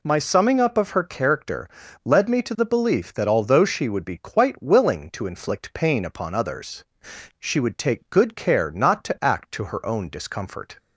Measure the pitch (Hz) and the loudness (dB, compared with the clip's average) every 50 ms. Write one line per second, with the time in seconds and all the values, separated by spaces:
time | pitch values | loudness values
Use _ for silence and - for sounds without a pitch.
0 | _ 151 151 151 143 - - 185 202 240 269 254 247 233 240 220 202 - - 185 | _ 0 0 0 0 2 4 4 4 4 4 2 2 2 2 0 0 2 -2 -2
1 | 175 _ - - 131 135 151 - _ - 85 62 - - - - - - - _ | -2 _ -4 0 2 2 2 0 _ -8 -8 -8 -8 -14 -18 -20 -20 -20 -20 _
2 | _ 113 135 175 202 226 240 247 240 - 233 214 226 220 233 240 233 233 165 101 | _ 4 4 4 6 4 0 -2 -2 -4 -2 -2 0 0 0 0 2 2 0 0
3 | - - - - 104 104 107 113 107 107 131 156 196 185 - - 151 117 101 98 | -2 -6 -6 -2 0 2 2 2 4 4 6 6 6 4 0 -4 -4 -2 -2 -4
4 | 82 95 90 - - - _ - 247 269 - - - 131 180 247 247 165 101 76 | -4 -6 -10 -10 -12 -2 _ 2 2 2 0 -8 0 4 4 4 4 4 0 -2
5 | 73 90 - - 113 92 90 - - - 104 - - - _ - 165 160 147 113 | -8 -14 -8 -8 -6 -6 -6 -8 -6 -6 -6 -6 -6 -16 _ -2 0 0 0 0
6 | 90 80 _ - 90 80 90 110 113 85 65 - - - - - - _ _ _ | -2 -6 _ -8 -8 -4 -4 -4 -4 -4 -6 -10 -12 -14 -16 -18 -20 _ _ _
7 | _ - - - - - _ _ - - - 156 123 113 98 - - 147 117 - | _ -20 -18 -18 -20 -20 _ _ -8 -4 -2 0 0 -2 -4 -2 -2 -2 -2 -2
8 | _ _ - 180 247 220 - - - 185 151 104 82 76 80 92 123 165 208 208 | _ _ 4 4 4 4 -2 -6 0 2 2 2 2 -2 -2 0 2 2 2 0
9 | _ - - - - 139 107 - - _ - - 107 - - - - 101 113 110 | _ -8 -6 -2 0 0 0 -2 -6 _ -10 -10 -8 -6 -8 -6 -4 -4 -4 -4
10 | 95 80 - 76 - - - 107 98 - - - - _ - _ _ _ _ | -6 -8 -10 -12 -12 -8 -8 -8 -8 -8 -10 -14 -14 _ -18 _ _ _ _